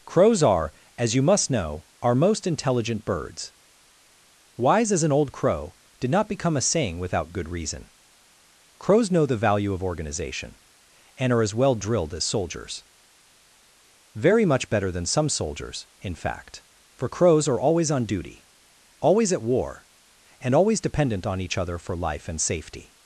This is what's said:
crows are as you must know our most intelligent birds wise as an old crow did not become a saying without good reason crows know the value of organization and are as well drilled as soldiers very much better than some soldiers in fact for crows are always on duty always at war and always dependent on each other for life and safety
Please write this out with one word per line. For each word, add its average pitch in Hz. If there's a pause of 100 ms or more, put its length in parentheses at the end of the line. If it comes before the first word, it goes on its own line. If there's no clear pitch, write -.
crows 202
are 87 (240)
as 120
you 135
must 180
know 85 (160)
our 120
most 190
intelligent 123
birds - (1040)
wise 190
as 170
an 160
old 139
crow 82 (240)
did 127
not 208
become 170
a 123
saying 110
without 87
good 87
reason 80 (880)
crows 208
know 160
the 123
value 104
of 92
organization 78 (600)
and 127
are 117
as 101
well 127
drilled 98
as 82
soldiers - (1300)
very 190
much 147
better 98
than 87
some 151
soldiers 76 (140)
in 92
fact - (320)
for 127
crows 156
are 120
always 156
on 131
duty 101 (540)
always 190
at 151
war 107 (540)
and 123
always 190
dependent 113
on 95
each 92
other 87
for -
life 80
and 82
safety - (120)